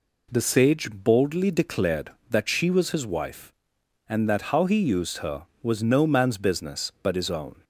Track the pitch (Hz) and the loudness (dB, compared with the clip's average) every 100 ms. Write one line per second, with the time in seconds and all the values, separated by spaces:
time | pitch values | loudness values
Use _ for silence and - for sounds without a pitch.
0 | _ _ _ 120 - 131 135 156 - 104 | _ _ _ -2 2 4 4 4 -4 -2
1 | 107 117 143 170 196 170 - - 90 78 | 4 4 4 0 0 0 -2 -2 0 0
2 | - _ _ 107 - - 170 180 170 165 | -6 _ _ -2 -2 -2 0 0 0 -4
3 | 113 82 73 - - _ _ _ _ _ | -4 -6 -6 -12 -20 _ _ _ _ _
4 | _ 110 107 104 - 147 180 214 165 90 | _ -2 0 0 0 0 2 2 2 0
5 | 85 - 82 71 - _ 117 107 113 131 | -2 -6 -8 -8 -12 _ -4 -2 2 4
6 | 156 135 127 104 98 85 76 71 - _ | 4 2 2 0 -2 -2 -6 -10 -12 _
7 | 101 92 87 80 69 - | -4 -2 -4 -6 -8 -14